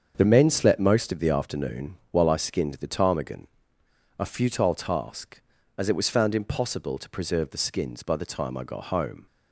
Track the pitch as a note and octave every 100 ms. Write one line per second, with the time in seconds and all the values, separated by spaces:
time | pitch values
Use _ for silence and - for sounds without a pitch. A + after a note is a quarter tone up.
0 | _ - G#2 A#2+ D#3 - A2 - F#2+ A2+
1 | - D#2+ D#2+ D2 - D2 C2+ A#1+ C#2+ F#2+
2 | _ F2 E2 D#2 - - D2+ C2+ D2 -
3 | F#2+ E2 C2 G1+ - _ _ _ _ _
4 | _ - F2 - B2 - F#2+ E2 - E2+
5 | A1 - - - _ _ _ - G2 F2
6 | - A#2+ A2 G#2+ G#2 - B2 F2 D2 C2+
7 | - - F2 E2+ D2+ - - - C#2 A#1+
8 | - D#2 - - C2+ B1+ C2 G1+ - F2+
9 | C2 G1+ - _ _